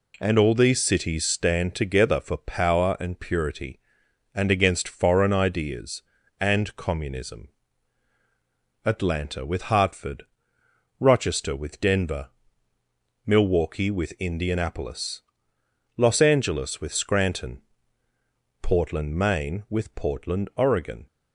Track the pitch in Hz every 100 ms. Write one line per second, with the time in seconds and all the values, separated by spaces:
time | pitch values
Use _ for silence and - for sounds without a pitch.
0 | _ - 101 110 107 113 127 123 - 90
1 | - 80 - - 87 85 90 - 98 98
2 | 104 76 - 82 - - 87 85 92 -
3 | 90 90 - 87 76 - 67 - _ _
4 | _ _ _ - 98 95 92 90 - -
5 | 90 90 98 98 95 92 73 62 55 -
6 | _ _ _ _ 98 104 101 - - 82
7 | 73 65 62 55 55 _ _ _ _ _
8 | _ _ _ _ _ _ _ _ 113 110
9 | 92 78 73 - 67 90 - 107 95 -
10 | 73 69 - _ _ _ _ _ _ _
11 | 131 123 - - - 69 73 - 98 95
12 | 85 73 69 _ _ _ _ _ _ _
13 | _ _ - 107 101 87 78 - 98 98
14 | 78 - 92 82 87 90 85 - 64 -
15 | - - _ _ _ _ _ _ _ -
16 | 120 - 156 143 113 76 67 - 80 -
17 | - 101 95 90 - 62 _ _ _ _
18 | _ _ _ _ _ _ - 90 80 80
19 | 73 80 101 87 71 92 - 107 - -
20 | 78 69 - 92 101 - 135 104 76 55
21 | - _ _